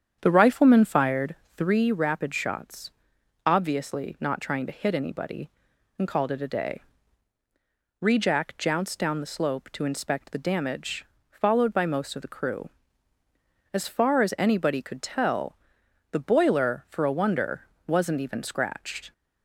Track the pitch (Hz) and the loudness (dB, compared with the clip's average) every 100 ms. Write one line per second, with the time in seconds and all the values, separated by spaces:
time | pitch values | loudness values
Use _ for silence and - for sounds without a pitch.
0 | _ _ 180 175 233 - 277 233 214 147 | _ _ 4 8 6 8 8 8 6 4
1 | 135 135 139 - _ - 170 214 233 190 | 2 0 -4 -8 _ -4 0 2 0 0
2 | 151 156 143 - 123 - - - - _ | -2 -2 -4 -4 -4 -6 -12 -18 -18 _
3 | _ _ _ _ - 185 170 139 - 143 | _ _ _ _ 2 2 2 -4 -4 -8
4 | - - 147 135 - 139 131 - 208 165 | -8 -6 -4 -4 -4 -4 -4 -4 -2 -2
5 | 151 - - - 151 _ _ _ _ - | -4 -8 -8 -10 -12 _ _ _ _ -6
6 | 190 156 139 135 139 110 65 - _ _ | -2 0 -2 -4 -4 -6 -6 -8 _ _
7 | _ _ _ _ _ _ _ _ _ _ | _ _ _ _ _ _ _ _ _ _
8 | 196 240 196 147 160 - 160 160 185 - | 0 2 2 0 -2 -4 -2 -2 -4 -4
9 | 165 151 147 - 156 135 - - 143 139 | -2 -2 -6 -4 -2 -2 -8 -6 -4 -4
10 | - 139 - 143 175 185 139 139 - - | -4 -6 -6 -6 -2 -2 -2 -6 -10 -12
11 | - _ _ _ 208 233 240 196 175 139 | -14 _ _ _ 2 4 2 2 0 -2
12 | 139 139 - - 139 104 - _ _ _ | -4 -12 -12 -6 -4 -4 -10 _ _ _
13 | _ _ _ _ _ _ _ 196 - - | _ _ _ _ _ _ _ -6 -4 2
14 | 240 285 202 - 214 208 156 139 - 131 | 4 4 2 2 2 2 0 -2 -8 -12
15 | - - 214 113 67 _ _ _ _ _ | -8 -2 0 -2 -6 _ _ _ _ _
16 | _ 160 143 254 339 156 123 131 _ - | _ -6 2 4 4 2 0 -2 _ -2
17 | 147 139 208 131 73 65 _ _ - 170 | -2 0 0 0 -2 -6 _ _ -2 0
18 | 170 151 135 117 - - 117 - - - | 0 -4 -4 -8 -6 -4 -4 -4 -12 -14
19 | - _ _ _ | -16 _ _ _